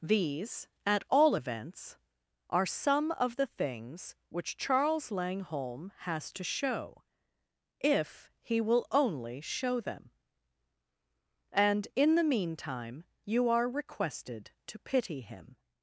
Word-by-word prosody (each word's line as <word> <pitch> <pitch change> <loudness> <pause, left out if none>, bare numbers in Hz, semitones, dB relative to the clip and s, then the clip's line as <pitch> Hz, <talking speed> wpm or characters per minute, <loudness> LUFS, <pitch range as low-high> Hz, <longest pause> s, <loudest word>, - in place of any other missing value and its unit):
These, 175 - 0 0.2
at 205 0 +3
all 300 +2 +7
events, 120 -4 -5 0.5
are 190 - +3
some 290 - +2
of 250 -5 0
the 275 - +2
things 130 - -6
which 175 0 -5
Charles 285 +1 +2
Langholm 180 -5 -4
has 165 -4 -4
to 185 - -7
show, 265 +7 -2 0.8
if - - +1
he 230 -1 0
will 235 +2 +3
only 145 - +1
show 250 - -1
them. - - -8 1.4
And 205 0 +4
in 295 +4 +6
the 340 - +5
meantime 160 - -2 0.2
you 235 +3 +2
are 235 +1 +3
requested 285 +3 -5 0.2
to - - -10
pity 205 - -1
him. 115 - -15
205 Hz, 120 wpm, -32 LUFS, 155-255 Hz, 1.4 s, all